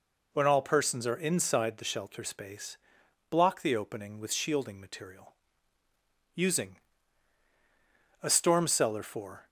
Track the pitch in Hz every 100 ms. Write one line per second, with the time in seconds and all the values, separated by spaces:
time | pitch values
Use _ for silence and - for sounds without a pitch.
0 | _ _ _ 151 143 143 - 151 139 131
1 | 120 113 156 175 - 131 113 110 - 113
2 | 98 - 110 - 101 104 - - _ _
3 | _ _ _ 160 180 185 160 113 101 113
4 | 101 107 107 - - 147 117 98 95 -
5 | 98 95 - _ _ _ _ _ _ _
6 | _ _ _ - 185 175 95 92 _ _
7 | _ _ _ _ _ _ _ _ _ _
8 | _ _ 151 - 175 170 165 - 120 107
9 | - 117 95 95 -